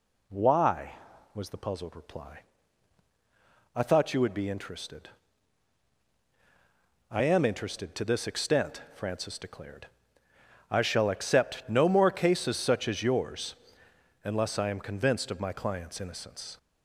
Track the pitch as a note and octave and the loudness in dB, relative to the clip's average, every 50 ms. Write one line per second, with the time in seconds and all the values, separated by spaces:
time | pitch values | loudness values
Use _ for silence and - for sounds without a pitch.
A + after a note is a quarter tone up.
0 | _ _ _ _ _ _ G2 G2 G#2 B2 C#3+ E3+ E3 B2+ F2 D2+ C#2 C2+ - - | _ _ _ _ _ _ -4 4 6 6 6 8 6 4 2 2 -6 -12 -16 -20
1 | - - - - - _ _ G#2+ F#2+ - - - - G#2+ F#2+ F2 F2 E2 - E2 | -20 -20 -20 -20 -20 _ _ -10 -8 -8 -10 -8 -6 -6 -6 -6 -8 -12 -12 -16
2 | - - - E2 C#2+ D2 D2 - _ _ _ _ _ _ _ _ _ _ _ _ | -18 -14 -14 -14 -14 -14 -18 -20 _ _ _ _ _ _ _ _ _ _ _ _
3 | _ _ _ _ _ _ _ _ _ _ _ _ _ _ _ A#2+ A#2+ - D#3+ D#3 | _ _ _ _ _ _ _ _ _ _ _ _ _ _ _ -4 2 4 4 4
4 | C#3+ - - C3 B2 A2+ F#2 G2+ G2 G2+ G2 F#2+ - - F2+ - - - - D2+ | 4 2 2 2 2 2 2 -2 -4 -2 -4 -6 -8 -12 -12 -14 -14 -14 -16 -18
5 | - - - _ _ _ _ _ _ _ _ _ _ _ _ _ _ _ _ _ | -18 -20 -20 _ _ _ _ _ _ _ _ _ _ _ _ _ _ _ _ _
6 | _ _ _ _ _ _ _ _ _ _ _ _ _ _ _ _ _ _ _ _ | _ _ _ _ _ _ _ _ _ _ _ _ _ _ _ _ _ _ _ _
7 | _ _ A#2 G#2+ A#2+ D3+ F3+ F#3+ C#3+ A2+ G2 - A2+ F#2+ - - G2 F2 - - | _ _ -2 0 2 4 4 4 4 2 0 -2 -6 -8 -6 -8 -10 -10 -6 -6
8 | A2+ G2+ A#2+ A2+ - G#2 - - - - D#3 C#3 G#2+ - - - - - - - | 0 0 0 0 0 -6 -4 -6 0 2 2 2 2 0 -6 -16 -18 -18 -12 -6
9 | - F#2+ F2+ - - G#2 - - - - - - E2 C#2+ C2+ C#2 - - _ _ | -6 -6 -6 -6 -8 -10 -10 -12 -12 -14 -14 -16 -16 -16 -16 -18 -20 -20 _ _
10 | _ _ _ _ _ _ _ _ - _ - - _ _ G#2+ A2 A#2 - - A#2 | _ _ _ _ _ _ _ _ -20 _ -20 -20 _ _ 0 2 2 2 2 2
11 | G#2+ G2+ F#2+ - - - - C3 A#2 - - - - - A2 B2 D3+ F3 F#3+ G3 | 2 2 0 -2 0 4 4 4 4 2 -6 -12 -6 0 4 4 6 6 6 6
12 | G3 F#3 F#3 - F3 F3 F3+ - - C3+ A2 - - - - - - A#2+ G#2 - | 6 4 4 2 2 2 2 2 0 -4 -4 -2 2 2 2 2 2 -4 -4 0
13 | G#2+ A#2+ C3 A2+ D#2+ - - - - - - _ _ - _ _ - _ _ _ | 0 2 2 2 0 -4 -8 -10 -10 -12 -12 _ _ -20 _ _ -20 _ _ _
14 | _ _ _ _ _ G#2 G#2+ A2 A2 G#2+ - - G2+ G2+ G2+ G2 - - G2+ G2 | _ _ _ _ _ -2 0 0 0 0 0 -2 -2 -2 -2 -4 -6 -8 -6 0
15 | A2+ C3+ B2 - - - G2+ F2 G2 F#2+ F2+ - - A2 F#2+ F2+ E2+ E2 - - | 2 0 2 0 -2 -8 -6 -4 -4 -6 -6 -4 -4 -4 -4 -4 -8 -10 -10 -10
16 | G2+ F2+ F2 - - - - - - - - _ _ _ _ _ | -10 -10 -10 -12 -14 -14 -16 -14 -14 -14 -16 _ _ _ _ _